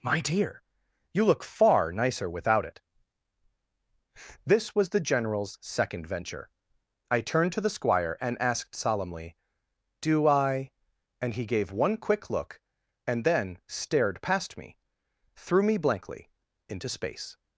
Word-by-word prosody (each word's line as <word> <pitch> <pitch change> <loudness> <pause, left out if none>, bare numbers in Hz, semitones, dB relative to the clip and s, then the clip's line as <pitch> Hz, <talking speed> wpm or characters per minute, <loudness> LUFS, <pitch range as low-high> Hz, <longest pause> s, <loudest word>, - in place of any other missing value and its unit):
"My 160 - +2
dear, 170 +6 -1 0.5
you 215 - +3
look - - +4
far 220 - +5
nicer 115 -1 -1
without 105 +5 +2
it." - - -14 1.6
This 220 +1 +3
was 205 -4 +2
the 205 - +2
General's 110 -9 -1
second 80 -2 -3
venture. 85 +1 -8 0.6
I 120 -1 +3
turned 160 - +2
to 215 - -2
the 215 - +1
Squire 90 - +1
and 120 -1 -3
asked 120 -2 -1
solemnly, 90 -7 -3 0.7
"Do 155 -1 +3
I?" 135 -2 +2 0.5
and 125 -2 -2
he 125 +2 -4
gave 105 -4 -1
one 205 - +2
quick 210 -1 -1
look, - - -5 0.5
and 120 -2 -1
then 95 - +1
stared - - 0
past - - -1
me - - -16 0.6
through 185 +3 +2
me 215 +1 +3
blankly 135 - -3 0.4
into - - -7
space. - - -7
125 Hz, 135 wpm, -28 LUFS, -, 1.6 s, far